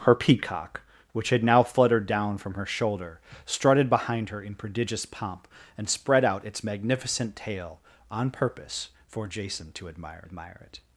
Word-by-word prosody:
Her - - +8
peacock, - - +1 0.3
which 110 0 -3
had 125 -2 +3
now 120 +1 +8
fluttered 120 -3 +4
down 105 -1 -1
from 100 -1 -9
her 100 0 -6
shoulder, 95 -6 -3 0.3
strutted 135 0 +5
behind 115 -3 +1
her 105 +1 -9
in 100 +1 -11
prodigious 110 +2 -4
pomp - - -10 0.3
and 105 0 -8
spread 130 +3 +4
out 95 -4 0
its 105 +2 -8
magnificent 115 +1 -2
tail 90 -6 -9 0.3
on 125 +5 -2
purpose 125 - -4 0.2
for 110 -1 -8
Jason 95 -4 -7
to 95 - -11
admire 80 0 -15
admire 85 -1 -16
it. - - -18
105 Hz, 165 wpm, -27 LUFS, 95-120 Hz, 0.3 s, Her